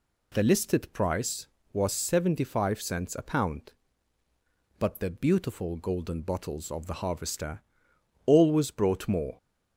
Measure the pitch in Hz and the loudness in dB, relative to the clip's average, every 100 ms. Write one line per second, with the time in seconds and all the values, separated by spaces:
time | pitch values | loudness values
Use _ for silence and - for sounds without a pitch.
0 | _ _ _ 107 107 196 - 143 - - | _ _ _ 2 4 4 2 0 0 -2
1 | 92 82 123 - - _ _ 101 98 - | 0 0 -4 -8 -12 _ _ -2 0 -2
2 | - 175 175 156 135 117 98 107 - 87 | 0 2 2 0 -2 0 0 -2 -4 -4
3 | 92 - - 147 92 73 - _ _ _ | -4 -8 -4 0 0 -4 -14 _ _ _
4 | _ _ _ _ _ _ _ _ 104 - | _ _ _ _ _ _ _ _ -4 -2
5 | 95 92 143 185 131 - 87 82 98 90 | -6 -2 2 2 0 -6 -6 -4 -2 -4
6 | 85 82 82 87 - 76 - 80 82 82 | -2 -6 -4 -6 -4 -8 -8 -8 -8 -6
7 | 95 85 - - 78 73 _ _ _ _ | -4 -4 -6 -6 -8 -10 _ _ _ _
8 | _ _ - 151 160 151 139 - 98 92 | _ _ 6 8 8 4 0 0 2 2
9 | - 90 71 - _ _ _ | 0 -2 -2 -10 _ _ _